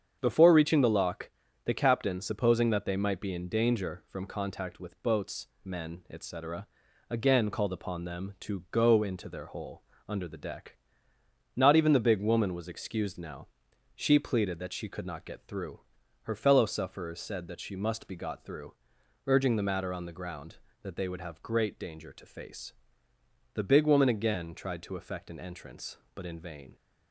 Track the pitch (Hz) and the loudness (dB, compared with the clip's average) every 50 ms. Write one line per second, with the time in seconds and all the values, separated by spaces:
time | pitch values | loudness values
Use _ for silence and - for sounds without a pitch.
0 | _ _ _ _ - 123 - - 160 175 165 156 151 - 165 147 131 117 107 101 | _ _ _ _ -2 0 6 8 8 10 10 8 6 6 4 4 4 4 4 4
1 | 92 90 92 _ - - _ _ _ _ _ _ _ - 117 - - 135 127 - | 2 2 0 _ -12 -16 _ _ _ _ _ _ _ -4 -2 2 4 4 4 4
2 | - 101 92 92 - - 107 - - 120 120 113 120 117 110 104 - 101 95 98 | 0 -4 -4 -2 -4 -6 -4 2 4 4 4 4 4 2 2 0 0 -2 -2 0
3 | 101 101 98 90 - 98 92 87 90 90 101 110 117 120 123 104 95 82 90 90 | 0 0 0 -2 -4 -6 -4 -4 -4 -2 -2 0 2 2 0 0 -2 -6 -6 -8
4 | _ _ - 98 95 92 - 104 98 98 - - 92 90 - - 92 87 _ _ | _ _ -8 -8 -8 -6 -6 -6 -6 -4 -4 -6 -8 -8 -8 -12 -14 -14 _ _
5 | - 117 110 107 98 - - - - _ _ _ _ 95 90 87 82 80 85 87 | -2 0 0 0 -2 -4 -10 -12 -12 _ _ _ _ -8 -6 -6 -6 -8 -10 -10
6 | _ _ - 82 - - - 82 80 82 85 90 107 _ _ _ _ _ _ _ | _ _ -14 -14 -12 -10 -10 -8 -6 -6 -8 -8 -8 _ _ _ _ _ _ _
7 | _ _ 120 117 104 135 135 127 110 104 - - 104 95 90 - - 92 90 85 | _ _ -6 0 2 4 4 4 2 2 0 0 0 -2 -2 -4 -6 -6 -6 -4
8 | 87 85 87 87 95 95 95 _ - - 101 92 90 _ - 117 113 120 117 107 | -4 -6 -6 -6 -6 -8 -10 _ -6 -6 -6 -6 -6 _ 0 2 6 6 6 6
9 | 107 101 92 - - 90 78 78 73 - - 85 78 67 71 - _ _ _ _ | 4 0 -4 -8 -8 -10 -10 -10 -10 -10 -10 -10 -10 -10 -12 -16 _ _ _ _
10 | _ - 104 98 92 80 78 76 80 87 82 85 _ - _ _ _ _ _ _ | _ -6 -4 -4 -4 -6 -10 -10 -8 -8 -8 -10 _ -18 _ _ _ _ _ _
11 | _ _ _ _ _ _ _ _ _ _ _ 120 131 139 151 160 151 156 147 127 | _ _ _ _ _ _ _ _ _ _ _ 4 6 8 8 8 6 6 4 6
12 | 107 117 113 95 104 107 117 113 110 92 90 87 82 90 85 - - - - 110 | 6 4 4 4 4 2 4 4 4 2 -2 -4 -8 -10 -12 -12 -12 -4 -2 -2
13 | 104 98 - - 85 78 69 69 73 _ _ _ _ _ _ _ _ _ _ - | -2 -2 -4 -8 -10 -10 -10 -12 -14 _ _ _ _ _ _ _ _ _ _ -8
14 | - - 147 143 147 - - 117 107 90 87 82 90 90 - - - 101 - - | 2 4 4 4 4 2 0 2 2 0 -2 -6 -8 -8 -8 -8 -8 -8 -8 -6
15 | 92 87 85 78 - - 73 - _ - 101 98 87 78 69 - _ _ _ _ | -6 -6 -8 -8 -8 -12 -12 -12 _ -10 -8 -6 -6 -6 -10 -14 _ _ _ _
16 | _ _ _ _ _ - 107 - - 143 139 135 113 101 - - 95 90 - 98 | _ _ _ _ _ -8 -8 2 4 6 6 6 6 2 0 -4 -4 -4 -6 -8
17 | 87 82 85 - - - 104 92 87 82 90 - - - 98 95 101 110 107 - | -8 -8 -8 -10 -8 -8 -8 -8 -6 -8 -12 -12 -10 -8 -6 -2 -2 -2 -2 -4
18 | - - 92 85 - 82 73 - _ - 90 78 73 71 _ _ _ _ _ _ | -8 -12 -10 -8 -6 -8 -8 -8 _ -12 -10 -10 -10 -14 _ _ _ _ _ _
19 | _ _ _ _ _ 135 135 135 131 131 117 107 101 101 95 95 92 92 90 90 | _ _ _ _ _ 2 2 4 4 2 2 2 0 0 -2 -2 -2 -4 -6 -6
20 | 87 85 80 90 90 87 82 71 73 80 - - _ _ _ _ - 98 85 - | -8 -10 -10 -8 -8 -8 -8 -10 -12 -14 -18 -20 _ _ _ _ -12 -10 -6 -4
21 | 95 92 90 85 87 87 80 _ - - 113 113 110 104 - _ - 87 80 80 | -4 -4 -4 -6 -8 -10 -12 _ -8 -2 0 0 0 0 -2 _ -10 -10 -10 -12
22 | 80 76 - - - - - - 69 50 - - - - _ _ _ _ _ _ | -14 -16 -18 -18 -20 -18 -14 -14 -14 -12 -14 -14 -14 -16 _ _ _ _ _ _
23 | _ _ _ _ _ _ _ _ _ _ _ - 104 92 135 151 151 151 147 143 | _ _ _ _ _ _ _ _ _ _ _ -6 2 4 4 6 6 6 6 6
24 | 139 131 113 104 110 110 104 90 85 85 85 - - 95 90 87 - - 95 87 | 6 4 2 0 0 -2 -2 -2 -6 -8 -10 -8 -8 -8 -8 -8 -8 -8 -8 -10
25 | - - 98 87 - - 85 73 78 92 87 - - 71 62 - - - - _ | -8 -8 -10 -10 -8 -12 -12 -10 -10 -10 -10 -12 -14 -16 -16 -14 -14 -14 -14 _
26 | _ _ _ - 87 87 82 82 82 85 76 73 69 - 50 _ _ _ _ _ | _ _ _ -10 -8 -8 -8 -8 -10 -12 -12 -12 -16 -18 -20 _ _ _ _ _
27 | _ _ | _ _